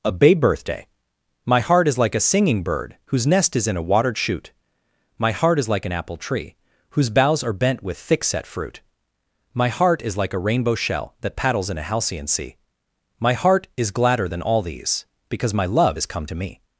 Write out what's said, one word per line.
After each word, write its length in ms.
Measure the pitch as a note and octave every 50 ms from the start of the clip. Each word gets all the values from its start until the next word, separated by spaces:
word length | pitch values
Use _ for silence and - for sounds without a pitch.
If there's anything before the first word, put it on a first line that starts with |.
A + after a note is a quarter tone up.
| -
A 80 | A2
babe 280 | F#2+ F2 - D3+ F#3+ E3
BIRTHDAY. 460 | C#3 G#2 D#2+ - - - D2+ - - _ _ _ _ _ _ _ _ _ _ _ _
My 140 | A#2+ B2 B2
heart 280 | G#2+ - F3 F3+ F3
is 80 | D3+ B2
like 200 | B2 A#2+ A2 -
a 40 | C3
singing 440 | - - - G3+ G#3 E3+ A#2 G2+ F2
bird 340 | F2+ D#2+ C2+ B1 B1+ - _ _
Whose 220 | _ - B2+ A#2
nest 280 | C#3 F3 G3 E3+ - -
is 120 | B2+ G2
in 100 | A2 G2
a 60 | F2 E2
watered 340 | E2+ G2 G#2+ B2 B2+ A2
shoot; 340 | - - - A#2 - - - _ _ _ _ _ _ _ _ _ _ _ _ _ _
My 120 | A#2 A2+
heart 280 | G#2+ - - E3+ E3+ D3+
is 100 | A#2+ A2
like 160 | G#2+ G2 -
an 60 | F#2+
apple 260 | F2 E2+ E2 - E2+
tree 380 | E2 - - C3+ G#2 D2 - _ _ _ _ _ _ _ _ -
Whose 140 | D3+ C#3 A2+
boughs 320 | G#2+ C3 C3 D3 D#3+ D#3 C#3
are 100 | A#2+ G2+
bent 300 | F2+ B2 B2+ C3 - -
with 160 | F#2+ E2+ -
thick 240 | - - E3 D#3 -
set 240 | - - F2 -
fruit; 340 | - - F#2 D#2 A#1+ - - _ _ _ _ _ _ _ _ _ _ _ _ _ _ _
My 160 | B2 B2 B2
heart 320 | - - F3+ F#3 E3 -
is 160 | - A2+ F2+
like 160 | G2+ G2 F#2 -
a 60 | F#2+
rainbow 340 | F2 G#2+ A2+ B2+ A#2+ A#2 A#2
shell 400 | G2+ - - F2+ D2 - - _ _
That 140 | - G2+ -
paddles 340 | - - C3 B2 G#2 F#2 G2
in 80 | F#2
a 60 | D#2 D#2
halcyon 420 | E2+ G#2+ A#2 A2+ - G2 D#2 D2
sea; 320 | D2 - - D2 C2 - _ _ _ _ _ _ _ _ _ _ _ _ _
My 140 | A2+ A#2+ A#2+
heart 340 | - - F#3 F#3+ F#3 - _ _
is 140 | - A#2 G2+
gladder 360 | F#2+ B2 A#2+ B2 B2 A#2+ G2
than 140 | F2 E2+ F2
all 220 | D#2+ A2 A2+ A2+ F#2
these 420 | E2+ C#2+ B1 - - - - - _ _ _ _ _
Because 240 | B2 - - A2+ G2
my 140 | G#2 F#2+
love 320 | F2+ G#2 D3+ E3+ G#2+ -
is 100 | E2 -
come 220 | - - E2+ D#2
to 80 | - E2+
me. 260 | E2 F#2+ F#2 - _ _ _ _